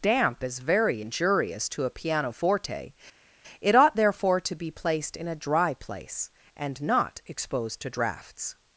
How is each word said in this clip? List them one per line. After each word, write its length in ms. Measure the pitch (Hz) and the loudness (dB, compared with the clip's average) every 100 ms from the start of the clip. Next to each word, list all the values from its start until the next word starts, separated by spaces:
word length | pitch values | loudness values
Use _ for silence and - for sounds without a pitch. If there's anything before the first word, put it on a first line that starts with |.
Damp 420 | 196 262 170 120 | 2 2 2 0
is 160 | 127 123 | -6 -4
very 440 | 127 196 220 117 | 2 2 2 0
injurious 720 | 107 - 175 196 104 92 - | -6 -2 2 2 0 -4 -6
to 140 | - | -2
a 60 | 131 | -4
pianoforte; 1040 | - 160 156 135 117 175 202 - 80 67 - - _ _ _ - - | -2 -2 -2 -2 -2 0 0 -2 -8 -8 -16 -20 _ _ _ -20 -4
it 140 | 202 | 4
ought 240 | 233 302 220 | 6 6 6
therefore 460 | 214 - 190 180 | 2 4 2 2
to 140 | - 165 | 0 -6
be 140 | 165 | -8
placed 460 | - 170 160 147 - | -4 -2 -2 -4 -8
in 120 | 170 | -8
a 80 | 160 | -6
dry 380 | 143 156 175 | 0 2 2
place, 560 | 131 - 95 - - - _ - | -2 -8 -12 -10 -12 -12 _ -20
and 280 | - 143 131 | -8 -8 -4
not 400 | 147 247 - - - | 0 0 0 -8 -14
exposed 540 | 151 - 131 113 - | -12 -6 -4 -4 -8
to 100 | 135 | -8
draughts. 640 | 123 117 78 - - - - _ | -2 -2 -2 -14 -12 -12 -14 _